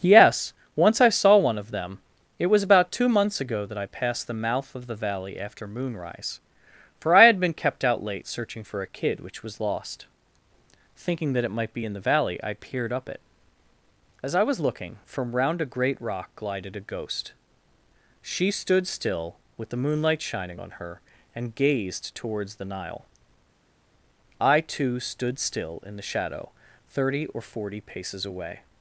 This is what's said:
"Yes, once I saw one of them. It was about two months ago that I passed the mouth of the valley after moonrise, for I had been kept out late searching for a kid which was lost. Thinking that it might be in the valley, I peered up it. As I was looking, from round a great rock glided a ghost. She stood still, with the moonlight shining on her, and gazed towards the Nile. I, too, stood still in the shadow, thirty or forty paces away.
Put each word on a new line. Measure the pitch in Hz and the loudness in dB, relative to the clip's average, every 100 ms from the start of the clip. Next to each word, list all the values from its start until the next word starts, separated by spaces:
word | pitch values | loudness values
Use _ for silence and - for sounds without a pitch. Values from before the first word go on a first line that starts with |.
"Yes, | 175 208 143 - - _ _ | 10 10 10 6 -8 _ _
once | - 185 220 | 4 4 6
I | 240 | 4
saw | - 196 208 | 6 6 6
one | 143 107 | 6 0
of | 104 | -4
them. | 107 90 95 _ _ _ _ | -6 -6 -10 _ _ _ _
It | 180 | 2
was | 208 | 2
about | 190 190 175 | 6 6 6
two | - 247 | 0 2
months | 220 202 - | 4 2 -2
ago | 127 107 101 | -4 -4 -4
that | 104 | -6
I | |
passed | 101 - 123 120 | -8 -2 -2 -2
the | - | -6
mouth | 113 113 127 - | -4 -2 -2 -4
of | 127 120 | -14 -10
the | |
valley | 110 107 98 95 98 | -6 -4 -4 -6 -8
after | 101 - 104 | -10 -10 -10
moonrise, | 110 131 104 85 - - - _ _ _ - - _ | -6 -6 -6 -10 -10 -12 -12 _ _ _ -20 -20 _
for | 156 | 6
I | 180 | 10
had | 233 196 | 10 8
been | 175 | 0
kept | - 147 - | 0 -2 0
out | 127 117 | 0 0
late | 104 101 - | -2 -8 -8
searching | - 113 113 | -8 -8 -10
for | 107 101 | -8 -8
a | 95 | -8
kid | - 151 95 | -4 -4 -4
which | - - | -8 -12
was | 110 - | -12 -4
lost. | 107 92 - - - _ _ _ _ _ _ _ _ _ | -2 -2 -6 -16 -18 _ _ _ _ _ _ _ _ _
Thinking | - 170 151 | -4 -2 0
that | 127 | 0
it | 117 | 0
might | 110 113 | -2 -4
be | 123 | -4
in | 110 | -6
the | 101 | -4
valley, | 110 151 110 87 | 0 2 2 -4
I | 107 | -6
peered | 104 - 131 117 | -8 -8 -6 -4
up | 127 - | -6 -6
it. | - _ _ _ _ _ _ _ _ _ _ | -14 _ _ _ _ _ _ _ _ _ _
As | 139 | -2
I | 175 | 0
was | 226 214 | 0 2
looking, | 143 - 90 104 | -2 -2 -12 -14
from | _ - 120 | _ -6 -2
round | 123 135 170 | 0 0 0
a | |
great | 139 127 131 131 | -4 0 -2 0
rock | 113 95 - - | -4 -6 -8 -8
glided | 104 98 95 101 | -6 -6 -8 -12
a | |
ghost. | 98 95 76 - - _ _ _ _ _ _ _ _ _ | -8 -8 -6 -8 -10 _ _ _ _ _ _ _ _ _
She | - - 185 | -10 -2 0
stood | - - 185 185 | 0 2 2 2
still, | - 110 90 82 - _ - | -4 -4 -2 -6 -10 _ -12
with | - | -8
the | 123 | -2
moonlight | 139 151 156 160 | -2 0 0 0
shining | - 107 90 90 | -2 -6 -6 -10
on | 90 - | -14 -12
her, | 87 87 _ - _ | -12 -12 _ -20 _
and | - 120 | -8 -8
gazed | 113 139 135 92 - - | 0 2 2 -2 -8 -12
towards | - 117 104 101 107 | -10 -6 -4 -6 -8
the | 98 | -8
Nile. | 95 85 85 - _ _ _ _ _ _ _ _ _ _ _ _ _ | -8 -8 -12 -16 _ _ _ _ _ _ _ _ _ _ _ _ _
I, | 123 151 | 4 4
too, | 160 - 135 123 | 2 -2 -2 -2
stood | - - 123 131 | -8 -4 -4 -4
still | - 120 80 82 98 | -6 -6 -8 -10 -12
in | 101 | -12
the | |
shadow, | - 110 85 80 90 _ - - _ | -4 -4 -2 -6 -12 _ -20 -20 _
thirty | - 135 143 151 | -2 0 -2 -6
or | - | -8
forty | - 113 101 104 | -10 -8 -6 -8
paces | - - 90 98 98 | -10 -10 -10 -8 -8
away. | 92 85 - _ _ | -8 -10 -12 _ _